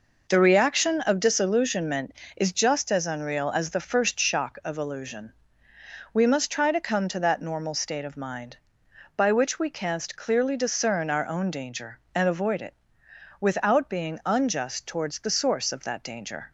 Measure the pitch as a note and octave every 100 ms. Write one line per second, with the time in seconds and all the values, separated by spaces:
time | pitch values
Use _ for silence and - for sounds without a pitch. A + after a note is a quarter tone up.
0 | _ _ _ F#3 F#3 F#3 C4 - E4 D#4+
1 | - F#3+ A3+ G#3+ F#3+ A3 B3+ F#3+ D#3+ C#3
2 | C3 - - - F#3+ - A3+ C#4+ - G3
3 | E3+ D#3 D3+ D3 C#3+ E3 D#3+ F#3 - B3
4 | A3+ - - D#3+ B2 - E3 D3+ D3 C#3
5 | C3 A2+ G#2+ _ _ _ _ - - -
6 | - A3 A#3 C#4+ - - D4 D#4+ - G#3
7 | F#3+ F#3+ E3+ E3 E3 D#3+ D#3 D3+ - D3+
8 | C#3+ C#3+ C3+ B2 A#2+ - _ _ _ -
9 | - - G3+ A3 C4+ - D#4+ - F3+ E3+
10 | - - - A3+ C4 C4+ A#3+ - A3+ F#3+
11 | D#3+ D3 - E3 F#3+ D3 B2+ B2 A#2 A#2+
12 | _ F3+ F#3 E3+ G#3 F#3 A2 _ _ _
13 | _ - - - G3+ F#3 G#3 C4 C#4 F#3
14 | D#3+ D#3+ F3+ A#3 C4+ D#3+ B2 - - E3+
15 | D#3 - A3 - C#4 D3+ - C3 B2 A2+
16 | - A#2 G#2 D#2 -